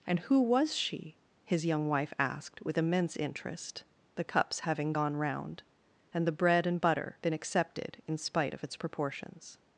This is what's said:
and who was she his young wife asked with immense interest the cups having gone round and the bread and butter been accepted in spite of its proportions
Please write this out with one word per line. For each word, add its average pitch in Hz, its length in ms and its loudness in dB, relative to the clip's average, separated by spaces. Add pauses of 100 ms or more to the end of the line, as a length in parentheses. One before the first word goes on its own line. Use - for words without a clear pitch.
and 175 140 2
who 269 220 4
was 254 340 4
she - 420 -6 (260)
his 165 220 0
young 151 220 2
wife 147 320 2
asked 135 420 -2
with 156 160 -2
immense 170 380 2
interest - 720 -6 (300)
the 170 80 -4
cups - 360 0
having 156 340 -2
gone 151 240 0
round 147 480 -4 (500)
and 170 140 2
the 170 40 4
bread 175 340 4
and 175 160 0
butter 160 400 2
been 160 120 0
accepted - 720 -2
in 160 100 -2
spite 151 360 -2
of - 100 -10
its - 120 -10
proportions - 840 -8 (200)